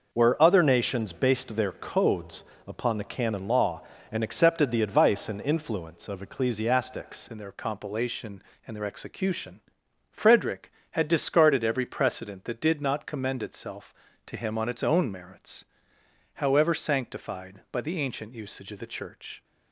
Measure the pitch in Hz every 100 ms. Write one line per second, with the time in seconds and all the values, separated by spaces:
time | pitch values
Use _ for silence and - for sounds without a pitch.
0 | _ 117 117 127 165 185 151 127 113 120
1 | 107 - 131 131 - 110 101 - - 190
2 | 180 92 82 - - - - 98 120 107
3 | 101 - 117 104 95 127 101 80 - -
4 | - 110 113 - 165 165 131 113 104 120
5 | 156 98 - 101 131 156 - 104 80 -
6 | - 98 98 - 127 104 110 127 - -
7 | - - - 110 101 - 113 104 101 107
8 | 120 - 110 98 - _ - 107 104 -
9 | - - 190 - - 90 _ _ _ _
10 | _ - 214 233 139 95 - _ _ -
11 | 151 160 - 175 156 135 110 117 123 -
12 | 131 - 104 95 - 117 156 151 143 143
13 | - 143 131 131 104 - 107 101 - _
14 | _ _ - 101 113 110 113 123 123 165
15 | 139 95 90 - - - - _ _ _
16 | _ _ _ - 139 139 156 160 - 135
17 | 123 104 - 95 95 101 _ - 127 185
18 | 139 - 110 123 104 - 101 101 - -
19 | 92 - - - _ _ _